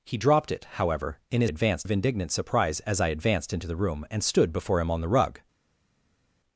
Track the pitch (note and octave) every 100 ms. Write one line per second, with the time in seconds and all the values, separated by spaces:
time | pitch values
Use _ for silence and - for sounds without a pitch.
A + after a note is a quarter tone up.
0 | - A2+ A#2 D3+ - F2 - - F2+ D#2
1 | D2 - _ A#2+ A2+ D#2 A2+ F#2 - G2+
2 | B2+ A2+ E2+ - - A#2+ F2 D#2 - G2
3 | E2+ D#2 A2 F#2+ - F2+ E2 E2+ G2 D2+
4 | D2+ G#2+ - - F#2+ F2 - F2+ E2 E2
5 | E2 B2 D#2 - _ _ _ _ _ _
6 | _ _ _ _ _